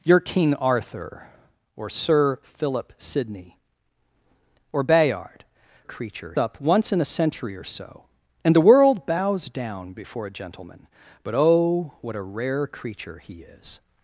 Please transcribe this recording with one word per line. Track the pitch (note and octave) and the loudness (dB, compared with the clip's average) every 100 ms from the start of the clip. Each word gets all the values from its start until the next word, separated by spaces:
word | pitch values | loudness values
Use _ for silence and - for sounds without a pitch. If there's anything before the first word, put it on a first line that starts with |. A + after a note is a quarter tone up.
Your | D#3+ F3+ | 4 4
King | - F#3 D#3 | 4 0 0
Arthur, | C#3+ C3 B2 - G#2 E2 - - _ _ _ _ | 2 0 0 -4 -12 -12 -14 -20 _ _ _ _
or | - G#2+ | -14 -10
Sir | - - D3+ C#3+ C3 | -6 2 2 2 -2
Philip | _ _ D3 B2+ - _ | _ _ -4 -4 -8 _
Sidney, | - C#3+ A#2 G2+ F2+ _ _ _ _ _ _ _ _ _ _ _ _ | -6 -4 -4 -10 -14 _ _ _ _ _ _ _ _ _ _ _ _
or | D3 | -4
Bayard, | C3 E3 D3+ F#2+ F2 - _ _ _ _ | 2 4 4 0 -10 -20 _ _ _ _
creature | - - A2+ - E2+ E2+ | -20 -12 -12 -10 -6 -2
up | A2+ - | -2 -2
once | C#3+ G3+ - | 2 2 2
in | F#3 | -2
a | |
century | D3 - D#3+ - A2 | 0 0 -2 -2 -10
or | F#2+ | -10
so, | - - - - _ _ _ _ | -12 -12 -14 -18 _ _ _ _
and | E3 | 4
the | D#3+ | 6
world | E3+ C4+ C#4 A#3 - | 8 8 8 2 -2
bows | E3 G3 G3 - | -2 -2 -4 -6
down | - A#2 G2 F#2 | -8 -8 -8 -12
before | F#2+ F#2+ A#2+ G#2 | -14 -12 -10 -10
a | |
gentleman; | G2 F#2+ - F2 F2+ _ _ - _ | -10 -14 -14 -18 -20 _ _ -20 _
but, | - | -4
oh, | A#2 D#3+ E3+ E3+ F3 D#3 _ | 2 4 4 4 0 -4 _
what | A#2+ G#2+ | -10 -8
a | |
rare | F#2+ G#2 C3 C3+ C#3+ | -8 -6 -4 -4 -6
creature | - A#2+ G2+ - E2 | -8 -12 -10 -16 -16
he | - E2+ | -16 -18
is!" | D#2 - - - _ _ | -18 -14 -14 -14 _ _